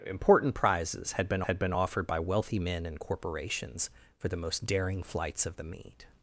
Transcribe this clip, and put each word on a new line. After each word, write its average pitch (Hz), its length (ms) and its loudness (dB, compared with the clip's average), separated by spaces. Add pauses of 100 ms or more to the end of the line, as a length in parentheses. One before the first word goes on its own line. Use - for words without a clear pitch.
Important 135 500 6
prizes - 580 0
had 98 160 0
been 95 140 0
had 92 160 0
been 92 140 2
offered 92 340 0
by 82 120 0
wealthy 95 400 0
men 87 260 -2
and 78 160 -6
corporations - 880 -6 (280)
for - 120 -4
the 90 80 0
most 82 300 -4
daring 95 340 0
flights 82 440 -4
of 82 120 -6
the 82 60 -10
meet. - 460 -14 (140)